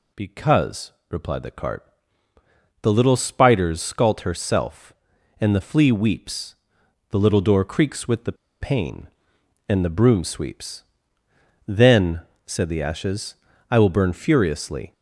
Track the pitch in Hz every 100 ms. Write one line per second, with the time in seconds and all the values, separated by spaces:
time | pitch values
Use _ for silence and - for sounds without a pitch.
0 | _ - 98 - 156 123 58 53 - _
1 | _ 80 - 67 64 - 65 50 _ _
2 | _ _ _ _ _ _ _ _ 113 107
3 | 127 127 - - 127 107 87 82 - -
4 | 117 104 92 82 - 95 58 - - _
5 | _ _ _ _ 107 101 - 156 147 107
6 | 110 80 - - - _ _ _ _ _
7 | _ 104 104 101 95 98 95 - 151 -
8 | - 117 - - _ _ - 135 73 50
9 | - _ _ _ _ _ - 98 90 80
10 | 123 104 80 - 69 - - - _ _
11 | _ _ _ _ _ _ - 101 123 113
12 | 87 82 - _ - - 85 82 73 78
13 | 98 101 - - _ _ _ 117 101 85
14 | 92 87 - 147 98 76 - 71 - _